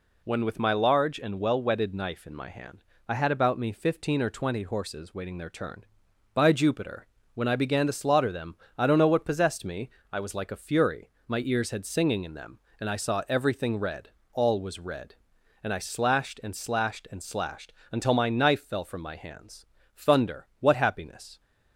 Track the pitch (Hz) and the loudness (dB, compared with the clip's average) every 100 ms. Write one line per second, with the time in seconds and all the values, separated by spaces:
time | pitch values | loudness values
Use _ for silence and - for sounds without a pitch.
0 | _ _ - 117 110 - 113 107 117 139 | _ _ -2 0 0 2 2 4 4 4
1 | 151 147 110 98 104 127 120 110 104 95 | 2 -4 -8 -2 0 2 2 0 0 -2
2 | 95 80 80 73 65 - 64 - _ _ | -6 -8 -14 -12 -12 -14 -16 -20 _ _
3 | - 117 143 139 127 123 117 104 160 160 | -4 0 2 4 2 2 -4 0 -2 -2
4 | - 147 113 - 135 120 95 107 95 73 | -2 0 0 -2 -2 -2 -2 -4 -4 -10
5 | 82 98 92 90 82 - 87 - - _ | -10 -10 -8 -8 -10 -8 -10 -10 -20 _
6 | _ _ _ - 151 143 151 123 92 - | _ _ _ 4 4 6 2 2 -8 -12
7 | _ _ _ - 120 123 131 143 147 139 | _ _ _ -2 0 2 2 2 0 -2
8 | 139 147 123 87 82 - - - 127 156 | 4 4 4 -4 -10 -14 -16 0 4 6
9 | 160 165 - 151 170 - 95 87 113 _ | 6 4 0 0 0 0 -6 -6 -8 _
10 | _ 101 98 98 98 98 - 151 131 71 | _ -6 -4 -6 -6 -10 0 2 2 0
11 | - _ - 117 123 123 117 107 - - | -14 _ -4 -4 0 0 0 -6 -4 0
12 | 165 107 85 76 62 - _ _ 107 104 | 2 0 -4 -10 -14 -18 _ _ -6 -4
13 | - 101 - 131 139 127 123 107 98 73 | 0 -2 0 2 2 0 -2 0 -2 -6
14 | - _ _ - 120 104 95 90 87 78 | -14 _ _ 0 2 2 -4 -8 -10 -10
15 | - - _ _ _ _ 110 95 - - | -12 -20 _ _ _ _ -6 -6 -6 -2
16 | 120 135 131 - 107 95 - 113 110 - | 2 2 0 -12 -12 -10 -4 0 0 -4
17 | - 95 - 107 82 - - - - 113 | -14 -14 -8 -6 -6 -8 -20 -20 -8 -2
18 | 127 123 117 117 143 143 - 98 85 90 | 2 2 2 2 2 2 -2 -8 -6 -10
19 | 80 78 82 - - - _ _ _ _ | -10 -12 -14 -16 -18 -20 _ _ _ _
20 | - 143 107 69 _ _ 139 135 123 92 | 4 4 2 -4 _ _ 2 4 2 0
21 | 78 - - - _ _ _ | -16 -18 -20 -20 _ _ _